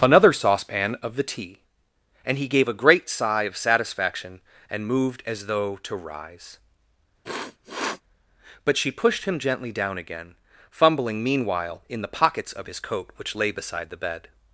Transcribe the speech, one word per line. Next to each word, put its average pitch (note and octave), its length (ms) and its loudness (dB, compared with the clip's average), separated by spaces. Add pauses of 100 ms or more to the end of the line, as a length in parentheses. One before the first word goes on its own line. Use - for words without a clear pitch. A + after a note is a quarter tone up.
Another D#3+ 300 8
saucepan G2+ 680 0
of A#2 120 -8
the C#3 80 -2
tea, G2 360 -10 (640)
and C3+ 140 -2
he C#3 80 -4
gave C3+ 200 4
a A#2+ 60 -4
great C#3+ 340 6
sigh G#2+ 360 -2
of G2+ 120 -4
satisfaction F#2+ 880 -2 (260)
and G#2 200 -6
moved B2+ 400 0
as G#2 180 -8
though G2+ 380 -2
to A2+ 120 -8
rise. D#2+ 640 -14 (2000)
But C#3+ 120 2
she - 140 -2
pushed - 340 0
him F3+ 140 -2
gently B2+ 320 -4
down G2 280 -4
again, E2+ 360 -12 (340)
fumbling B2+ 540 4
meanwhile G2 680 -2
in A#2 120 -8
the G2 140 -8
pockets D3 380 0
of - 140 -10
his F#2 140 -12
coat A#2 340 -6
which - 220 -10
lay G#2+ 160 0
beside E2+ 400 -10
the F2 120 -10
bed. E2 260 -8 (240)